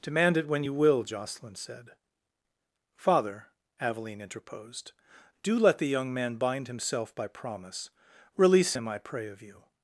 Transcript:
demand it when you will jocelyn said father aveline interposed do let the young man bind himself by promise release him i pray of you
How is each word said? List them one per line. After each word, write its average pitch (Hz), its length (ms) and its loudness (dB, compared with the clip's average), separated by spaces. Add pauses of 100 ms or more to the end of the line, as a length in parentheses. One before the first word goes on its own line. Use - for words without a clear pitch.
demand 160 360 2
it 156 100 -2
when 147 160 -2
you 139 120 -4
will 143 300 4
jocelyn 104 520 -10
said 120 360 -16 (1040)
father 110 500 0 (340)
aveline 110 400 -4
interposed 107 720 -14 (500)
do 226 160 0
let 202 200 6
the 156 80 -2
young 131 260 0
man 123 220 -4
bind 127 320 -2
himself 120 480 -6
by 110 120 -6
promise 95 640 -12 (460)
release 185 380 6
him 117 160 -4
i 107 100 -6
pray 110 300 -10
of 101 140 -16
you 101 240 -20 (180)